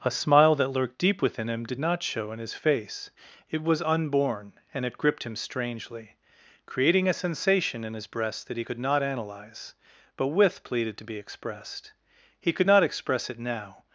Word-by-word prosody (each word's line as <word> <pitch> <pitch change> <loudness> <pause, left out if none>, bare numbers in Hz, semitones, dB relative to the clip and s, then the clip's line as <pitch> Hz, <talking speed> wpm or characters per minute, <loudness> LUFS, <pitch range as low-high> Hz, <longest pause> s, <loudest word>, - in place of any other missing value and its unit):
A 125 - +1
smile 150 +4 +7
that 140 -2 +1
lurked 130 -1 -2
deep 195 +2 +2
within 110 0 -1
him 115 0 -4
did 125 +2 -6
not 170 +4 0
show 110 -9 -3
in 110 - -9
his 115 -1 -7
face 140 -9 -1 0.4
it 155 0 -3
was 160 -1 +2
unborn 140 -10 0 0.2
and 130 -2 -2
it 125 - -5
gripped 150 0 +1
him 115 -2 -8
strangely, 115 -1 -6 0.5
creating 175 +8 +3
a 185 - +4
sensation 180 - 0
in 110 0 -7
his 110 -1 -8
breast 110 -1 -5
that - - -6
he 115 - -3
could 115 +1 -6
not 140 +4 +1
analyze, 110 -5 -6 0.4
but 135 - -1
with 190 +6 +3
pleaded 115 -3 -3
to - - -12
be 110 -1 -8
expressed. 105 - -10 0.5
He 170 - +1
could 185 +2 +1
not 200 0 +8
express 130 -1 -1
it 125 -2 -8
now. 115 -5 -7
125 Hz, 190 wpm, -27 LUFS, 115-155 Hz, 0.5 s, not